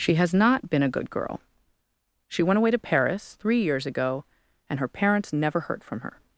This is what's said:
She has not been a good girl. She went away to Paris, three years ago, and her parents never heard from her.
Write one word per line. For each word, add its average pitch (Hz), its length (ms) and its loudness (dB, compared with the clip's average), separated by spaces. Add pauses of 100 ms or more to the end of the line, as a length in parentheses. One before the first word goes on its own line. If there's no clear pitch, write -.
She - 140 2
has 170 180 2
not 226 340 2
been 147 140 2
a 139 80 2
good - 220 -4
girl. - 300 -6 (880)
She - 120 -4
went 185 160 2
away 226 140 4
to 240 80 0
Paris, 143 560 0
three 233 260 0
years 143 240 -2
ago, 131 380 -4 (460)
and 143 100 -4
her 135 80 -2
parents 202 460 0
never 151 260 0
heard - 240 -8
from - 160 -8
her. - 220 -14 (160)